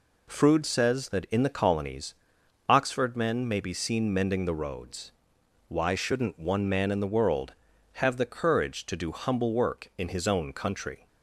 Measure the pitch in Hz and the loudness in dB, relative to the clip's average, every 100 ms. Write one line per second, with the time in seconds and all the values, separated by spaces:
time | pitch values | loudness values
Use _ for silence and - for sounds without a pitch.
0 | _ _ - - 143 156 151 - 120 131 | _ _ -16 4 6 6 2 2 2 2
1 | 131 98 - 113 135 - 101 80 71 65 | -2 -6 0 0 0 2 2 2 -2 -8
2 | - _ _ _ _ _ - 131 - - | -12 _ _ _ _ _ 4 4 4 -2
3 | 127 120 113 117 123 104 95 90 - 113 | -2 0 -2 0 -2 -2 -4 -6 -2 0
4 | 110 95 95 95 90 78 73 65 62 - | 2 2 2 0 0 -2 -4 -8 -12 -16
5 | - _ _ _ _ _ _ 82 85 92 | -18 _ _ _ _ _ _ -2 0 0
6 | - 127 117 - 82 98 98 95 98 101 | -2 -2 -2 -4 -2 0 2 2 0 0
7 | 101 110 107 71 67 - _ _ _ - | 0 2 2 0 -4 -14 _ _ _ -2
8 | 131 127 120 - 170 131 71 - - 87 | -2 0 -6 -2 0 2 0 -6 -8 -6
9 | 82 - - 123 120 113 101 - - - | -6 -4 -2 0 0 0 0 -2 -14 -8
10 | 87 92 101 95 73 - 101 98 - - | -4 -2 0 0 0 -4 -4 -4 -8 -12
11 | _ _ | _ _